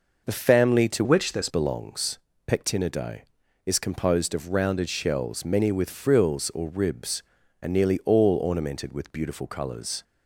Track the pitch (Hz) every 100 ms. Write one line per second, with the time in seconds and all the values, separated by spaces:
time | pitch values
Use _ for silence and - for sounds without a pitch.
0 | _ _ - - - 120 123 120 117 -
1 | 110 180 - 104 - 87 73 58 53 -
2 | - - _ _ - - - 101 87 71
3 | 58 55 _ _ _ _ - 92 - 87
4 | 92 85 85 85 87 95 95 92 87 -
5 | 87 69 60 57 85 101 107 95 87 -
6 | - 135 87 71 - - 82 92 95 60
7 | - - _ _ _ _ 87 95 95 92
8 | - 110 107 90 87 85 73 67 69 67
9 | - 80 73 - 65 - 67 57 55 -
10 | _ _